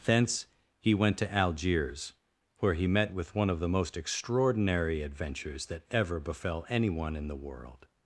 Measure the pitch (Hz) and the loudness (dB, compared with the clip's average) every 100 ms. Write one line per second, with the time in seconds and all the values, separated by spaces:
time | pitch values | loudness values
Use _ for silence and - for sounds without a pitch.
0 | - 117 120 - - _ _ _ 113 101 | 4 4 4 -2 -8 _ _ _ 2 4
1 | 104 101 107 101 92 76 90 85 67 69 | 4 2 0 2 2 2 2 2 0 -6
2 | - _ _ _ _ _ 104 82 92 101 | -14 _ _ _ _ _ 0 2 2 2
3 | 104 92 85 104 101 82 87 92 87 90 | 2 -2 -4 0 2 2 2 2 0 -4
4 | - - - 123 131 110 98 87 82 80 | -6 -8 -2 2 2 2 2 2 0 -2
5 | 73 71 73 67 78 69 - 82 _ 117 | -4 -6 -8 -6 -10 -10 -10 -12 _ 0
6 | 92 85 78 82 92 82 - 120 110 80 | 0 -2 -6 -6 -4 -4 -2 0 0 0
7 | 78 78 73 69 69 64 62 62 - _ | -2 -4 -6 -8 -10 -12 -14 -18 -20 _